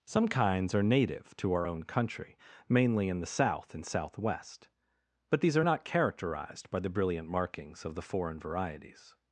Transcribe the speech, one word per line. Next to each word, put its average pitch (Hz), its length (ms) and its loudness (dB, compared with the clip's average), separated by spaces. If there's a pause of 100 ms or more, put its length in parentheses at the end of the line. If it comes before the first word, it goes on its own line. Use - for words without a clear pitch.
Some 220 220 2
kinds 95 480 2
are 101 80 4
native 107 540 2
to 92 160 0
our 87 140 0
own 82 180 -4
country, - 540 -4 (300)
mainly 120 420 4
in 90 100 -2
the 85 60 -4
South 98 500 -2
and 80 100 -10
Southwest, - 840 -6 (600)
but 156 120 2
these 156 160 4
are 160 80 6
not 165 200 2
characterized 87 840 -2
by 95 100 0
the 92 100 -2
brilliant 87 380 0
markings 85 560 -4
of 80 120 -8
the 87 60 -6
foreign 82 380 -4
varieties. 80 760 -8 (160)